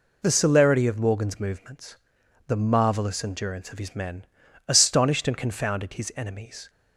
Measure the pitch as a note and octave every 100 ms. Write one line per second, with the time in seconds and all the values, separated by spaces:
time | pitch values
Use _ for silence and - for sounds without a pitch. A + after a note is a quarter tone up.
0 | _ _ G3 - D#3+ D3 C#3+ C3 B2 G#2+
1 | A2+ G#2+ G2+ - G2+ F#2 - C#3 - -
2 | _ _ _ _ - G#2+ G#2+ A2+ A2 G#2+
3 | G2+ - G#2 F#2 G2+ F#2 - G#2 G2 G#2
4 | F#2 F2+ - _ _ _ - C3+ - C#3
5 | C3 D3 - A#2+ A#2+ G#2 A2 G2+ G2 -
6 | A2 - G#2+ G2 A2 - - _ _